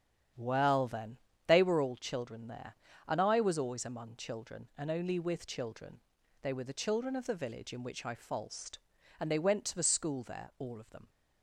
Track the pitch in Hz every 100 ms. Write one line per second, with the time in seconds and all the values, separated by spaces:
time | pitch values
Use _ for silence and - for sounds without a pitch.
0 | _ _ _ - 120 131 143 139 127 110
1 | 110 123 _ _ - 170 185 165 135 123
2 | - 127 120 113 117 117 - - - -
3 | - 160 196 226 208 156 127 123 127 117
4 | 117 113 - 117 113 113 117 - 147 165
5 | 180 180 170 165 - - 117 - - -
6 | _ _ _ _ 139 131 127 - - 220
7 | 262 262 247 185 123 120 117 123 123 123
8 | 123 117 - 123 107 - - - _ _
9 | _ - 156 156 185 208 - - 165 -
10 | 165 139 117 - 120 _ 127 113 110 -
11 | - _ _ _